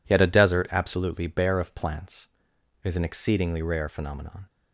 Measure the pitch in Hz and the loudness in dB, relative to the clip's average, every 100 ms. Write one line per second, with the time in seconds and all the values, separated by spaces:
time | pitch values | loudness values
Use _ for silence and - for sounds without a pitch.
0 | - 95 92 101 101 90 - 92 - 92 | 2 4 6 6 6 4 0 -4 -2 -4
1 | 90 - 85 85 92 95 87 - 80 78 | -4 -4 -4 0 0 0 -2 -6 -6 -6
2 | 92 - - _ _ _ _ _ 98 87 | -12 -18 -18 _ _ _ _ _ -4 -2
3 | 82 - - 104 87 82 82 82 76 - | -2 -2 0 0 0 -2 -2 -2 -4 -6
4 | 73 71 73 - 92 _ _ | -8 -8 -12 -14 -18 _ _